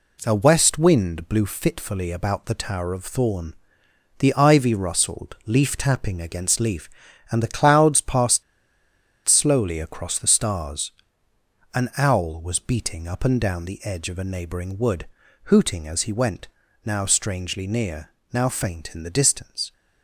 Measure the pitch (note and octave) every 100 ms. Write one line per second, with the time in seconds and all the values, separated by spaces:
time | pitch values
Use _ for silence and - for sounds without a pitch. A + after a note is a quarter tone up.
0 | _ _ - G#2+ C#3 E3 - - E3+ C#3
1 | F2+ E2 E2+ G#2+ G2 - E3 - - G2
2 | F2+ E2+ G#2 G2+ - A2+ - F#2+ F2 F#2
3 | - - A#2+ F#2+ E2 - _ _ _ _
4 | _ _ C3+ C3 C#3+ D3+ B2 G#2 F#2 E2+
5 | - - - - - B2 C#3 - C#3 B2+
6 | - F2 E2 F2 F2+ - A2+ E2 - -
7 | - - _ A#2 A2+ - D3 D3+ D#3 C#3+
8 | - B2+ B2 - _ _ _ _ _ _
9 | _ _ - - D3 C#3 F#2+ D#2+ D#2+ -
10 | F2 - - - A2 F#2+ D2+ D2+ - _
11 | _ _ _ _ _ _ _ B2+ B2 -
12 | C#3 A2+ E2 D#2+ E2+ F2 - A#2+ - D#2+
13 | E2+ F2+ B2+ B2+ G#2+ F2 E2+ G2+ G#2+ F2+
14 | F2 F2+ F#2+ F#2 E2+ F2+ F#2 F#2+ A#2+ E2+
15 | - _ _ _ - G#3 - E2+ D#2 E2
16 | - G#2 B2 F2 - _ _ _ A2+ G#2
17 | G2 - A2 F#2 F2+ - F#2+ A#2 G#2 D2+
18 | - _ _ B2 B2+ - G#2 E2 - E2
19 | E2 A2 C#3 - - - - _ _ _